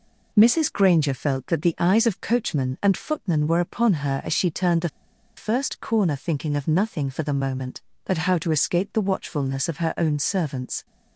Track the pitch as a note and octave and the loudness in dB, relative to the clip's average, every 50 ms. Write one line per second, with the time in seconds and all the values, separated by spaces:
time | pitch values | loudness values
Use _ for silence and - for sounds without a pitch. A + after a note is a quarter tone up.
0 | _ _ _ _ _ _ _ G#3 G#3+ A#3+ - E4 D4+ - _ - G3 F#3+ F3 D#3+ | _ _ _ _ _ _ _ 4 6 6 4 0 -2 -2 _ 2 4 4 4 4
1 | C#3+ C#3+ C3+ - - D3 C3+ C3+ - - E3+ D3+ - E3+ E3 - F3 F3 G3 A3+ | 2 0 -4 -2 0 -2 -2 -2 -2 -2 -4 0 0 0 0 2 2 2 2 4
2 | - A#3 F3+ _ - - A#3+ A#3+ - - - C#3+ C3 B2+ C3+ - - G3 F#3 - | 2 0 -2 _ -2 -2 -2 0 0 -2 -2 -2 -2 -2 -4 0 0 0 0 0
3 | - - D4+ - _ - E3 D3+ D3+ D3+ E3 E3+ F3 _ - - A#3 A#3 F3 C#3+ | -2 -6 -6 -4 _ -2 0 0 2 2 2 0 0 _ -2 0 2 2 2 0
4 | C#3 C#3+ C3+ C#3 - - - - - F3 - - F#3 F3+ E3+ E3 D#3+ D#3+ _ _ | 0 -2 -2 -2 -2 -4 -4 -2 -2 -2 -2 0 0 2 2 2 0 -2 _ _
5 | _ _ _ _ _ _ _ - - - A3 C4 C#4 - - _ - - A3+ A3 | _ _ _ _ _ _ _ -10 -4 -2 -2 -2 -2 -4 -8 _ -6 -2 0 0
6 | G3+ E3 C#3+ C3+ - - D#3 C#3 - D3+ D3 C#3+ C#3 E3 D3+ F3 G#3+ A3 - D#3 | 2 0 0 -2 -2 -4 -4 -2 -2 -2 -2 -2 0 0 2 2 0 0 -2 -4
7 | C#3 C3+ - - D3 - C#3+ C#3 C3+ C3+ C3 C3 C3 B2+ - - - - - _ | -4 -4 -2 -4 -2 -2 -2 -2 -2 -2 -2 -4 -6 -8 -8 -12 -20 -20 -20 _
8 | _ - - D#3+ E3 F#3 F3+ E3 - E3+ D#3 D3 - - - E3+ F#3+ - - A3 | _ -4 -4 -2 0 0 0 0 0 0 0 0 -2 0 0 0 0 0 -2 -2
9 | F#3+ F#3+ F#3+ - - - - D3+ C#3 C3+ C3+ C3+ - - D3+ - E3 E3 - - | 0 0 -2 -2 -4 -6 -4 -2 -2 0 -2 -2 -4 -4 -4 -2 -2 -4 0 0
10 | E3+ D#3 D3 C#3+ - - - F#3+ E3 C#3+ - B2+ B2+ - - - - _ _ _ | 0 0 0 -2 -4 -2 -2 -2 -2 -2 -4 -6 -6 -6 -8 -12 -12 _ _ _
11 | _ _ _ | _ _ _